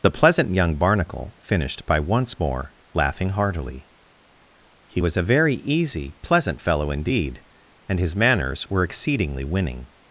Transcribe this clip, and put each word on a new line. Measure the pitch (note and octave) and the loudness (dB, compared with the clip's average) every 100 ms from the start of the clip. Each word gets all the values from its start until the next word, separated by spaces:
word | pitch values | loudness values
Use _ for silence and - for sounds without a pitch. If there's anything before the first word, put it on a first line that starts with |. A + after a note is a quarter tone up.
The | F#2+ | 0
pleasant | - D#3+ F3 C#3 | 4 4 4 2
young | F#2 F2 D2+ | 2 2 2
Barnacle | F2+ G#2 E2+ B1 B1+ - | 2 2 0 -6 -12 -14
finished | - F#2 C#2 - | -2 0 0 -6
by | - D#2 | 0 0
once | D2+ A#2 B2+ - | 2 -2 -2 -2
more | D#2 B1+ C2+ _ _ | -2 -2 -8 _ _
laughing | - C#2+ - F#2 | -2 -2 0 -2
heartily. | G2 G2+ F2 B1+ C2 - _ _ _ _ _ _ _ _ _ _ | 0 -2 -2 -8 -12 -18 _ _ _ _ _ _ _ _ _ _
He | - | -2
was | E2 F2+ | 0 0
a | |
very | F#2 C3+ D#3+ | 2 4 4
easy, | G#2 - D#3 E3 D#2+ C#2 - | 0 -2 -2 -2 -4 -8 -14
pleasant | - E3+ G2 C#2 | 0 0 0 -4
fellow | - D2+ D2 | 0 0 0
indeed, | D2 D2+ B2+ C#2+ B1 - _ _ _ - | -2 0 0 -2 -8 -20 _ _ _ -4
and | F#2 | 0
his | F2+ | 0
manners | F#2 A#2 A#2 C2 C2+ - | 2 2 2 -2 -6 -2
were | G2 | 0
exceedingly | F2 - - C3+ D#2+ C2+ | 0 0 -2 0 -2 -4
winning. | C2+ F#2+ E2 B1 B1+ _ _ | -2 0 -2 -4 -14 _ _